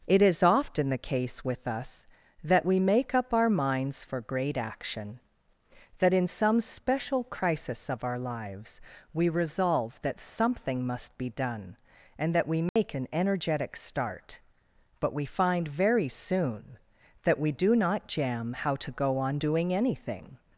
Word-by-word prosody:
It 195 +2 +6
is 190 -4 +6
often 175 - +4
the 130 - 0
case 125 0 -4
with 125 -1 -4
us 120 +2 -5 0.4
that 180 +3 +5
we 185 +1 +4
make 210 +9 +3
up 255 -1 +2
our 230 0 +5
minds 135 -7 0
for 130 - -5
great 130 +4 -3
action, 110 -1 -6 0.8
that 185 0 +5
in 185 -1 +4
some 215 +5 +4
special 260 +3 0
crisis 160 - -2
of 125 -3 -4
our 125 0 -2
lives 110 -4 -8 0.3
we 170 +2 +3
resolve 165 -6 0
that 140 -3 -3
something 180 - -1
must 125 -1 -5
be 125 -1 -4
done, 115 -7 -5 0.4
and 160 +3 0
that 170 - +3
we 160 0 0
make 180 +1 0
an 130 -2 -4
energetic 165 -4 0
start; - - -6 0.6
but - - -1
we 145 0 -3
find 180 +2 +1
very 190 - +2
soon 135 - -2 0.4
that - - +3
we 150 +1 +1
do 190 - +3
not 210 -2 +1
jam 120 -5 -2
how 140 +2 -1
to 140 - -6
go 135 0 0
on 135 +2 -1
doing 160 +4 +1
anything. 230 +8 -2
150 Hz, 155 wpm, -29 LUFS, 125-185 Hz, 0.8 s, It